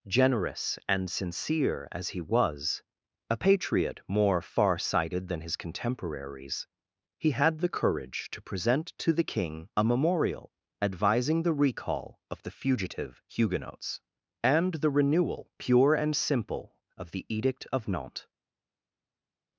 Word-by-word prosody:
Generous 125 0 +2
and 95 -2 +1
sincere 95 - -1
as 90 0 -4
he 90 - -5
was, 75 -8 +1 0.5
a 115 - +1
patriot 195 - +2
more 100 -2 +3
far - - +2
sighted 90 +3 0
than 90 -3 -4
his 80 0 -2
contemporaries, 75 - -5 0.5
he 155 -1 +3
had 155 +4 +3
the 175 +1 +1
courage 65 - -1
to - - -7
present 125 - 0
to 165 - +2
the 170 - +2
king 80 - -4
a 105 - +5
memorial 145 +9 +1 0.3
advising 105 - +2
the 170 -1 +3
recall 145 -4 -1
of - - -8
the - - -7
fugitive 95 - -3
Huguenots, 110 -6 -2 0.4
and 165 +6 +4
the 155 -1 +2
renewal, 145 +4 +2
pure 130 +4 +6
and 150 0 +1
simple, 135 -6 -1 0.2
of 90 -3 -10
the 95 +1 -7
edict 125 +4 -1
of 130 -4 -2
Nantes. 80 -11 -5
115 Hz, 130 wpm, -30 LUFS, 90-145 Hz, 0.5 s, pure